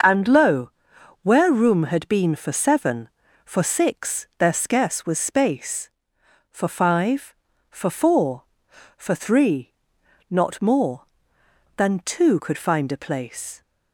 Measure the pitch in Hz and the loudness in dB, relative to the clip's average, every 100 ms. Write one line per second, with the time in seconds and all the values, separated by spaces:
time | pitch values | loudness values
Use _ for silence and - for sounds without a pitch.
0 | 185 196 196 285 277 139 123 _ _ - | 4 2 4 4 4 2 -4 _ _ -20
1 | - _ 185 254 359 240 233 185 156 170 | -20 _ 2 4 4 4 4 2 0 -2
2 | - 208 175 151 - - - 196 143 117 | -2 0 0 -2 -4 -2 0 2 0 -4
3 | 113 _ _ _ - 185 170 - 339 - | -10 _ _ _ -6 -4 -2 0 -2 -2
4 | - - - _ 170 - - 240 220 - | -8 -8 -12 _ 0 0 -2 -2 -2 -4
5 | - 160 - 269 262 131 - - - _ | -6 -4 -2 0 0 -2 -8 -10 -12 _
6 | _ _ _ _ _ - 175 - 180 170 | _ _ _ _ _ -8 -8 0 2 2
7 | 202 277 - _ _ _ _ - 185 - | 0 -4 -6 _ _ _ _ -6 -6 0
8 | 320 330 147 127 _ _ _ - - _ | 2 2 0 -6 _ _ _ -20 -20 _
9 | - 180 - 247 262 139 120 _ _ _ | -6 -6 0 2 2 -2 -6 _ _ _
10 | _ _ _ 180 175 - 202 277 175 123 | _ _ _ -2 -2 -2 0 2 0 -6
11 | _ _ _ _ _ _ _ - 196 190 | _ _ _ _ _ _ _ -2 -2 -2
12 | - - 339 180 - 151 - 156 135 139 | -6 0 2 2 -2 -4 -2 -2 -2 -6
13 | - 139 120 - - - _ _ _ | -6 -8 -8 -14 -14 -16 _ _ _